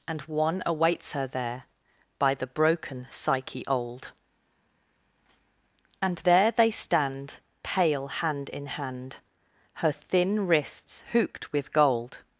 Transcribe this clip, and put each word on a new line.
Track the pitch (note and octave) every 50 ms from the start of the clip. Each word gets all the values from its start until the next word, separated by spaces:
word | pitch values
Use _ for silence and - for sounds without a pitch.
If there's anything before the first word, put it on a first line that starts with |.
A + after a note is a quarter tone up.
| _
And | - D#3+ D#3
one | - - D#3 D3+ D#3 D#3+ F3 F#3+ -
awaits | - E3 D3+ E3 E3 F3 - - -
her | - C#3+ C3+
there | B2+ - C3 B2 A#2 A#2+ C3 - _ _ _ _ _ _ _ _ _ _
By | _ D3 C3+ C#3
the | - -
broken | B2+ _ D3 D#3 D#3+ E3 - - - C3+ B2+ B2 -
Psyche | - - - - C#3 C3 B2+ - - C3 -
old; | - C3+ B2+ A#2+ A#2+ B2 C3 - - _ _ _ _ _ _ _ _ _ _ _ _ _ _ _ _ _ _ _ _ _ _ _ _ _ _ _ _ _ _ _ _ _ _ _ _ _ _
And | F#3+ F#3 F3+ E3 -
there | F3+ F3 F3+ G3+ A3+
they | A3+ - A3+ A3+
stand, | G#3+ - - - F3 D#3 C#3+ C3+ C3+ C3+ C#3 C#3 - - _ _ _ _ -
pale | - - F#3+ F3+ D#3+ D3 C3+ C3+
hand | C#3 - - - D#3+ D3 C#3+ C#3 -
in | - D3 C#3+
hand, | C#3 - - C#3+ C3 C3 B2+ B2+ C3 - - _ _ _ _ _ _ _ _ _ _ _
Her | - - D#3 C#3+
thin | - - _ - F3+ F3+ F#3 G#3 G#3+ G3
wrists | F3 E3+ D3+ C#3+ - - - - - - - - - -
hooped | A#3 G3 - - - - - -
with | C#3+ C#3 -
gold. | - D#3 D3+ C#3 B2 A#2 A#2+ B2 - - - _ _